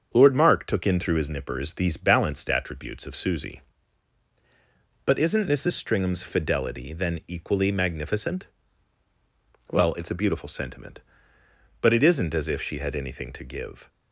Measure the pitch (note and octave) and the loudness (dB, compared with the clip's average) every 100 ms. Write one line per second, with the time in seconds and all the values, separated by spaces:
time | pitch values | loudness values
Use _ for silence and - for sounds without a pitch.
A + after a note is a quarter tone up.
0 | _ A#2+ C#3 C3 D#3+ F#2+ - F#2+ G2+ F2+ | _ 8 8 8 4 4 0 0 2 2
1 | - E2 D2+ D2 C#2 B1+ C#2 - F2+ D#2 | 2 0 0 -6 -6 -6 -6 -2 -2 0
2 | - A#2 E2+ C#2+ - B1+ - C2+ A#1 A1+ | 2 2 2 -2 -2 -4 -4 -12 -12 -10
3 | - - F#2 D#2+ - - _ _ _ _ | -8 -2 -2 -2 -4 -14 _ _ _ _
4 | _ _ _ _ _ _ _ _ _ _ | _ _ _ _ _ _ _ _ _ _
5 | - C3+ D#3+ G#3+ G3+ C#3 F3+ - - G#2 | 0 2 4 2 2 0 2 0 0 0
6 | F#2 F2+ - F#2 D#2+ D2 B1+ B1 C2+ D#2+ | 2 0 0 -2 0 -2 -2 -6 -10 -4
7 | F2+ E2 - F2 - G2+ G2 G2 F#2 D#2+ | -4 -4 -6 -12 -2 2 2 2 -2 -2
8 | D2+ G#2+ - F#3 - _ _ _ _ _ | -2 -2 -2 -4 -8 _ _ _ _ _
9 | _ _ _ _ _ _ - - E2+ E2+ | _ _ _ _ _ _ -2 2 2 0
10 | E2+ F2+ G#2 D#2+ D2 - C2+ - - - | -6 -2 -2 -2 -4 -6 -6 -10 -16 -18
11 | _ _ _ _ _ _ _ _ A2+ A#2 | _ _ _ _ _ _ _ _ 2 6
12 | D3+ D3+ E2+ D#2+ D2+ C#2+ - C#2 C#2+ C#2+ | 4 4 0 0 -2 -4 -4 -6 -4 -6
13 | C2+ B1 B1+ C2+ B1+ C2+ A1 G1+ - _ | -8 -10 -12 -12 -10 -10 -10 -14 -20 _
14 | _ | _